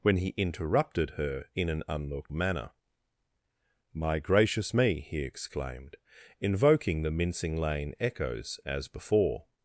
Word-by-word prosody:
when 105 -2 +5
he 95 +1 -2
interrupted 95 -5 +1
her 70 -3 -4
in 90 -3 0
an 80 -1 -2
unlooked 70 -2 -6
manner. 90 +4 -2 1.2
'My 80 -1 -1
gracious 105 +5 +4
me!' 115 -10 +4
he 75 +1 -5
exclaimed, 65 0 -7 0.4
invoking 100 - +4
the 80 - 0
Mincing 85 0 -1
Lane 75 -2 -2
echoes 125 - -3
as - - -4
before. - - +1
80 Hz, 125 wpm, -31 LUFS, 75-95 Hz, 1.2 s, when